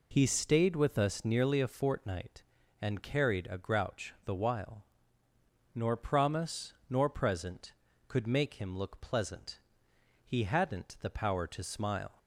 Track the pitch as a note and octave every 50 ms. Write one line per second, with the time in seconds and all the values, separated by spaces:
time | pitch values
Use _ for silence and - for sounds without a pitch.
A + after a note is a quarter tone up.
0 | _ _ - C#3 C3+ B2 - - - - D3+ D#3 F3+ F#3+ E3 D3+ D3 C3+ - A2+
1 | G#2 G2 - - - A2 A2+ A#2+ B2+ C3+ C#3+ C#3 C3 A#2 - - C#3 C3+ C3+ -
2 | _ G2+ F#2 F2 - - _ - - _ _ _ _ _ _ _ G#2+ G#2 G#2 G2
3 | - - - C#3+ C#3+ B2 G2+ F#2 F2 G2 F#2+ F#2 - - A2 G#2 F#2+ F#2 - -
4 | - - - - _ - G2 F2+ G#2 A#2 B2 G#2+ F#2 G#2 A2+ G#2 - _ _ _
5 | _ _ _ _ _ _ _ _ _ _ _ _ _ _ _ A#2+ A2+ A#2 A#2 A2+
6 | - - - C#3+ C#3 C#3+ D3+ D#3+ E3 D#3+ - - - - - _ - _ B2+ C3
7 | C#3 C#3+ - - C3+ A2+ F#2+ E2+ F2+ F2+ F2+ - - - _ _ _ _ _ _
8 | _ _ - B2+ A2 A2+ B2 C#3+ D3 - - - G#2 F#2 F#2 F#2+ G2 - - -
9 | - - - A#2 G2+ - - - - - - - _ _ _ _ _ _ _ _
10 | _ _ _ _ _ - C3 B2 A2 F#2 B2+ E3+ F#3+ F3 - F2 F2 - - -
11 | - G2+ - - A2 G#2 F#2+ F2+ E2+ - - - F#2 - - - G#2+ G#2 G2+ F#2
12 | G2 G2+ - _ _